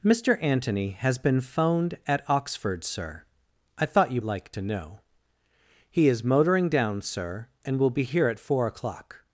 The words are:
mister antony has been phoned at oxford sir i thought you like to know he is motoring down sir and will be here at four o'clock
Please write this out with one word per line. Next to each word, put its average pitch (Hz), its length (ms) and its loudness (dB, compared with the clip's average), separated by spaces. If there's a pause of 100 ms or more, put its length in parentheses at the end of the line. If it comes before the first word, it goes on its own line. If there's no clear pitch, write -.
mister 226 340 4
antony 120 540 0
has 127 280 -2
been 131 220 2
phoned 165 540 -2 (120)
at 143 200 -2
oxford 113 560 -4
sir 80 380 -8 (560)
i 156 80 0
thought 151 260 2
you 123 120 -2
like 104 300 -4
to 101 100 -8
know 98 380 -6 (920)
he 151 200 4
is 113 120 0
motoring 165 460 4
down 110 340 0
sir 95 460 -8 (160)
and 135 160 -2
will 135 100 4
be 131 140 -2
here 127 240 0
at 113 120 -2
four 127 280 0
o'clock - 560 -10 (100)